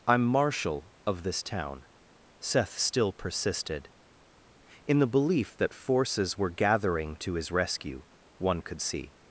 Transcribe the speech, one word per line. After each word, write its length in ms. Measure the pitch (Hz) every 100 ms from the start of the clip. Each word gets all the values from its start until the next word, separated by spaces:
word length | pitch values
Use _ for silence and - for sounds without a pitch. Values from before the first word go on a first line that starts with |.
| -
"I'm 180 | 123
marshal 680 | 120 135 147 - 90 73 - -
of 180 | - 90
this 200 | 90 -
town," 440 | - 101 73 67 - - - - - -
Seth 380 | - 135 104 -
still 360 | - 131 104
persisted, 800 | - 92 - 104 - - 76 - - - - - - - - - - -
in 120 | 143
the 80 | 131
belief 500 | 135 147 175 98 -
that 160 | 98
forces 640 | - - 127 131 - 92 -
were 120 | 95
gathering 680 | 87 104 110 98 82 78 78
to 160 | -
his 180 | 85 78
rescue, 540 | 90 87 - - 65 - - - -
one 240 | 92 85
could 200 | - 80
see. 320 | - 78 65 - -